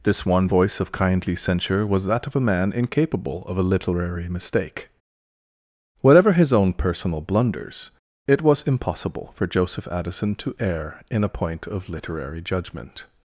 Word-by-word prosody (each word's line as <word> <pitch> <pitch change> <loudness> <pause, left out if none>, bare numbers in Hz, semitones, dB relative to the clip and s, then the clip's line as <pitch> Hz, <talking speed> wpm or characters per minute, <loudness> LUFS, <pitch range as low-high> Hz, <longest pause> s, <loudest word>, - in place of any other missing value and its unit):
This 105 - +3
one 95 0 +3
voice 95 +1 +3
of 95 - -4
kindly 95 -1 0
censure 95 +3 0
was 95 -2 0
that 115 +6 0
of 140 - -10
a 140 - +2
man 100 -4 +1
incapable 125 +7 -2
of 90 - -6
a 95 - +2
literary 90 -2 -2
mistake. 90 0 -4 1.1
Whatever 175 +10 +9
his 170 -6 +4
own 95 -5 +4
personal 85 -3 -2
blunders, 105 +7 -2 0.3
it 140 +1 +4
was 150 -2 +5
impossible 135 -4 -3
for - - -2
Joseph 90 -1 -1
Addison 90 +4 -3
to - - -6
err 80 -5 -4
in 105 -3 +1
a - - -1
point 80 -2 -6
of 100 -1 -8
literary 80 0 -8
judgment. 90 0 -7
95 Hz, 160 wpm, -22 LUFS, 90-110 Hz, 1.1 s, Whatever